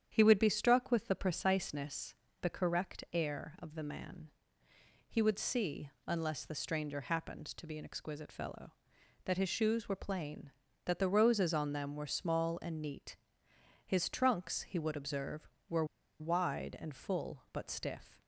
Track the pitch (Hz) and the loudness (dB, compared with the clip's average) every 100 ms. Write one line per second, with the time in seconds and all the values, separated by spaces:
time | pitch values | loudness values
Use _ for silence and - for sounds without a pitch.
0 | _ - 214 208 220 - - 247 - 226 | _ 6 8 8 6 4 4 4 4 -2
1 | - 190 190 - 190 190 - 147 143 - | 0 0 0 0 2 0 -2 -6 -6 -8
2 | - - _ _ 175 - 180 170 190 - | -10 -14 _ _ -4 0 0 0 -2 -10
3 | - 175 151 147 - 143 160 156 151 143 | -4 -2 -2 -4 -8 -10 -10 -6 -6 -6
4 | - - 156 _ _ _ _ - - _ | -10 -12 -14 _ _ _ _ -20 -20 _
5 | _ 226 214 202 - 247 185 - 143 _ | _ 2 4 2 -2 -2 -2 -4 -10 _
6 | - 170 160 151 - 151 - 156 151 143 | -4 -2 -2 -4 -8 -8 -2 -2 -2 -6
7 | 131 165 - - 151 - 156 151 151 - | -2 -2 -2 -10 -10 -12 -10 -8 -8 -10
8 | - 147 151 - - - - _ _ _ | -8 -8 -8 -8 -8 -8 -16 _ _ _
9 | - _ - 180 190 - 214 226 - 196 | -20 _ -2 0 0 2 2 2 -2 -4
10 | - 190 147 151 147 _ _ _ - 180 | -2 -4 -4 -8 -12 _ _ _ -4 0
11 | 185 208 226 208 175 156 147 147 143 147 | 4 6 6 6 4 2 0 -2 -2 -4
12 | 147 - 170 165 165 165 170 160 151 - | -4 -4 0 2 2 -2 -4 -4 -4 -6
13 | - - _ _ _ _ - - - 185 | -12 -18 _ _ _ _ -20 -20 -2 0
14 | - - 262 208 - - - 175 156 147 | 0 2 2 2 -2 -8 -4 -2 -2 -4
15 | 139 143 143 156 - _ _ 165 156 _ | -4 -4 -4 -8 -12 _ _ 0 0 _
16 | _ _ 156 175 165 143 139 - 160 135 | _ _ 0 2 2 0 -6 -6 -8 -8
17 | - 180 131 131 _ 143 - - 147 - | -2 -2 -2 -8 _ -8 -6 -6 -6 -8
18 | - - | -12 -20